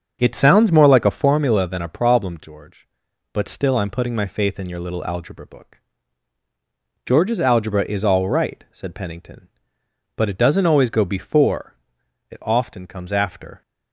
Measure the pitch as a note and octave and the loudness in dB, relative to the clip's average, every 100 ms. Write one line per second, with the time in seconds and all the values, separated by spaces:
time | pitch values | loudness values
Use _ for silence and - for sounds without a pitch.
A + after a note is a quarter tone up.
0 | _ _ A#2+ - C#3 F#3+ A3+ D#3 C#3+ C3 | _ _ -2 4 4 6 4 6 6 6
1 | G#2 - C#3 D3+ D3 G#2 F2+ F2+ E2+ - | 4 0 0 2 2 0 0 -4 -8 -2
2 | A#2+ A#2+ F#2+ E2 - D2+ D2 _ _ _ | 2 2 0 -10 -14 -20 -20 _ _ _
3 | _ _ _ G#2 G#2 - C#3 B2+ G2+ - | _ _ _ -6 -4 -2 0 0 -2 -4
4 | B2 A#2 G2+ - G2+ - F2+ F2 F2 F2+ | -4 -2 -4 -2 -2 -2 -8 -8 -6 -6
5 | - F2 E2+ D2+ D2 B1+ - _ _ _ | -6 -6 -8 -16 -18 -20 -20 _ _ _
6 | _ _ _ _ _ _ _ _ _ _ | _ _ _ _ _ _ _ _ _ _
7 | - B2+ F#3+ G#3+ C3 A#2+ G#2 G2+ F#2+ G#2 | 0 0 0 -2 0 0 0 -2 -2 -2
8 | G2+ F#2+ F#2+ C#3+ C#3 - _ - F#2 - | 0 0 0 -2 -4 -8 _ -12 -12 -10
9 | F2 E2+ - - _ _ _ _ _ _ | -10 -10 -16 -20 _ _ _ _ _ _
10 | _ - G#2+ F#2+ A#2+ F3 F3+ D3+ B2 A2+ | _ -4 -4 2 2 2 2 2 2 0
11 | F#2 F#2+ - D3+ B2 E2 - _ _ _ | 0 -2 0 2 2 0 -10 _ _ _
12 | _ _ _ - A2 A#2 B2 G2+ F#2 F#2 | _ _ _ -12 -2 -2 -2 -12 -12 -12
13 | F2+ G2+ G2+ - - - _ _ _ | -4 -2 -2 -4 -18 -18 _ _ _